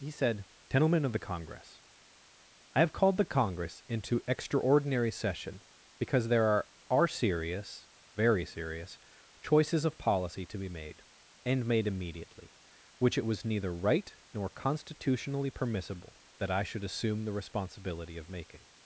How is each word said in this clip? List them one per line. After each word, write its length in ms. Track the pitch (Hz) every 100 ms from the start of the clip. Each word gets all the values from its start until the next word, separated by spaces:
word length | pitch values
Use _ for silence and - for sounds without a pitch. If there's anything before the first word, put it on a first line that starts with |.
He 80 | 139
said: 360 | - 127 104 - - -
GENTLEMEN 340 | 123 160 170
OF 80 | 139
THE 140 | 110 -
CONGRESS: 520 | 87 80 - - - - - - - - - - - -
I 60 | 135
have 120 | 165
called 260 | - 196 190
the 160 | 196
Congress 500 | 131 107 87 85 - -
into 360 | 117 - 120 -
extraordinary 840 | 131 - 139 127 147 143 127 117
session 500 | - 104 90 - 98 - - - -
because 300 | - 131 113
there 140 | 117
are 260 | 110 104 - - -
are 200 | 131 165
serious, 800 | - 110 85 82 92 104 - - - -
very 280 | - 117 101
serious, 540 | 82 90 82 80 85 - - - - -
choices 420 | - 151 156 160
of 140 | 156 -
policy 480 | - 98 90 - 90
to 100 | 98
be 120 | 95
made, 340 | 85 78 - - - - -
and 220 | 123 131 117
made 180 | 113
immediately, 720 | 104 95 87 82 - - - - - - - -
which 180 | 123
it 120 | - 113
was 180 | 107
neither 300 | 110 107 95
right 400 | 87 101 151 - - -
nor 160 | 107 95
constitutionally 1000 | - 131 151 - - - 131 - 139 139
permissible 680 | - 123 104 - 90 - - - -
that 100 | 92
I 140 | 92
should 200 | 120 107
assume 380 | 98 - 110 107
the 120 | 107
responsibility 840 | 101 - 107 92 - 95 85 82 85
of 100 | 82
making. 380 | 92 80 - - -